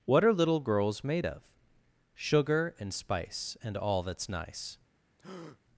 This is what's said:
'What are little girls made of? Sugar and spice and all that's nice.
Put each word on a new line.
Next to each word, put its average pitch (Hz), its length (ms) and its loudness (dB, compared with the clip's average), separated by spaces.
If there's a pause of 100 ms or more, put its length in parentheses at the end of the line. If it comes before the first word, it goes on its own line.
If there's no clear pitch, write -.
'What 147 200 6
are 226 80 8
little 165 260 4
girls 104 440 0
made 147 240 -2
of? 71 180 -6 (720)
Sugar 151 640 2
and 98 140 -6
spice - 680 -6
and 107 140 -6
all 98 260 0
that's 90 260 -6
nice. - 500 -8 (1000)